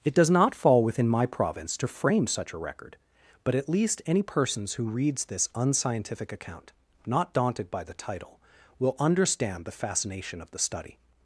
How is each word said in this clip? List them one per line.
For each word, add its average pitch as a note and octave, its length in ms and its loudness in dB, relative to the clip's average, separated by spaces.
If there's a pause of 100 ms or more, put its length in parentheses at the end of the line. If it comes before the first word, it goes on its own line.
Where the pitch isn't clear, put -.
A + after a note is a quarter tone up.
It D3 120 0
does E3 140 8
not F#3 260 6
fall B2 280 6
within A#2 240 2
my A#2 180 4
province E2 520 -4
to C3 100 -4
frame A3 400 2
such - 260 -6
a F2 40 -10
record. - 400 -10 (460)
But B2+ 120 2
at C#3 140 -2
least G#3 360 0
any F#3 180 2
persons B2 500 -2
who B2 100 -4
reads B2+ 420 -2
this - 300 -4
unscientific A#2 760 -2
account, - 420 -14 (320)
not - 280 -2
daunted B2 380 0
by F2+ 120 -6
the D#2+ 100 -14
title, - 460 -10 (400)
will C3 200 0
understand C#3+ 680 0
the F#2 60 -10
fascination F#2+ 680 -6
of - 100 -16
the - 80 -12
study. - 380 -6 (280)